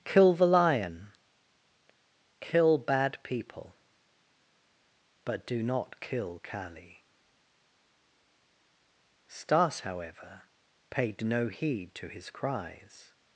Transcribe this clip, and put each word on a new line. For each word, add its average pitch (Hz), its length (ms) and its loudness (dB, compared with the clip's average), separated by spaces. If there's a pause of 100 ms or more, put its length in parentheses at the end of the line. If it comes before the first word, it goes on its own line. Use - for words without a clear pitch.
Kill 190 300 8
the 175 140 4
lion! 117 600 2 (1300)
Kill 160 360 4
bad 135 460 0
people, - 520 -8 (1500)
but 107 220 -8
do 117 180 -4
not 123 380 -4
kill 95 420 -8
Kali!" 90 640 -14 (2250)
Stas, - 540 0
however, 90 600 -12 (460)
paid 113 340 -4
no 117 240 -2
heed 107 480 -6
to - 120 -12
his - 220 -16
cries. 101 840 -10 (220)